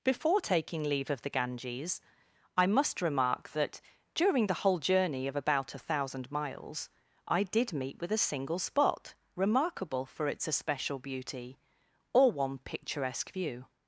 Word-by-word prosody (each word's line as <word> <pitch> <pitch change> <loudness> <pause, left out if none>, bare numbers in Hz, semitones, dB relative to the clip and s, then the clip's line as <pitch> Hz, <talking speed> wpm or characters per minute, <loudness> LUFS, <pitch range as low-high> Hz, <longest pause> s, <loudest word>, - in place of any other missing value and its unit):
Before 315 +10 +3
taking 165 - 0
leave 145 -2 0
of 140 -5 -1
the 140 - -4
Ganges, 125 +4 -3 0.6
I 180 - +7
must 240 +8 +3
remark 135 -7 +1
that, 150 -1 -2 0.3
during 310 - +4
the 185 - +1
whole 190 0 +3
journey 160 -5 +2
of 135 - -5
about 140 -1 +1
a - - -8
thousand 135 -4 -3
miles, 150 -2 -5 0.4
I 180 +4 +3
did 220 +4 +1
meet 135 -4 -4
with 175 +3 -5
a 215 - +3
single 150 -2 +1
spot 285 +10 +1 0.2
remarkable 195 - +1
for 150 +3 -4
its 145 - -2
especial 145 -3 -1
beauty, 130 -1 -7 0.6
or 255 0 +8
one 135 -5 -2
picturesque 130 0 -4
view. 140 -9 -5
150 Hz, 150 wpm, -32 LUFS, 135-185 Hz, 0.6 s, or